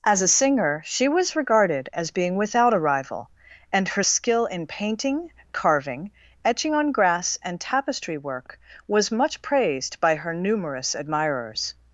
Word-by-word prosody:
As 200 -2 +4
a - - +1
singer 185 - +4
she 255 +10 0
was 355 +3 +1
regarded 215 - +2
as 170 -1 -4
being 180 +1 -2
without 230 +4 +3
a 205 - +3
rival; 140 -4 -2 0.4
and 195 -1 +2
her 200 - 0
skill 235 +4 +3
in 175 -3 -7
painting, 270 - -4 0.2
carving, 150 +2 -1 0.3
etching 245 +7 0
on 300 -1 +1
grass 175 -7 +2
and 175 -1 -7
tapestry 265 - -3
work 135 -3 -10 0.3
was 210 0 +2
much 280 +7 -1
praised 240 - -1
by 165 -2 +3
her 165 +2 -6
numerous 170 -8 -2
admirers. 145 - -3
190 Hz, 150 wpm, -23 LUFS, 155-240 Hz, 0.4 s, As